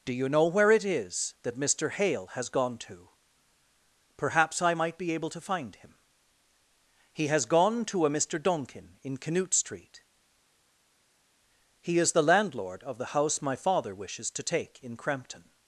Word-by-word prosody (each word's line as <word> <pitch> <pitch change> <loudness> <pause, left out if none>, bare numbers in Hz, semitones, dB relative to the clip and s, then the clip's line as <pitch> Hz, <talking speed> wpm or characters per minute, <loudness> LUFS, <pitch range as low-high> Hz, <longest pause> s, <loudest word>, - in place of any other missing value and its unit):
"Do 130 - -5
you 130 +2 -2
know 155 +4 +4
where 210 +5 +6
it 220 -1 +6
is 95 - -2
that 120 +2 -6
Mister 145 +2 +2
Hale 195 - -1
has 125 -2 -5
gone 125 -3 -1
to? 90 -1 -20 1.1
Perhaps 160 0 +2
I 175 -1 +3
might 165 0 -2
be 180 -3 -4
able 160 0 -4
to 170 - -11
find 165 - -5
him." - - -26 1.2
"He 155 - -2
has 150 -3 +2
gone 200 - +3
to 185 -7 +1
a - - 0
Mister 150 +3 -1
Donkin 135 - -4
in 135 0 -7
Canute 170 +6 -3
Street. 470 - 0 1.8
He 170 -2 0
is 165 - +4
the 165 -3 +4
landlord 150 - +2
of 135 -5 -9
the 125 - -8
house 150 +1 +1
my 135 -3 -3
father 190 - 0
wishes - - -7
to - - -7
take - - -4
in 120 -2 -12
Crampton." 135 0 -7
155 Hz, 170 wpm, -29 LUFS, 130-175 Hz, 1.8 s, where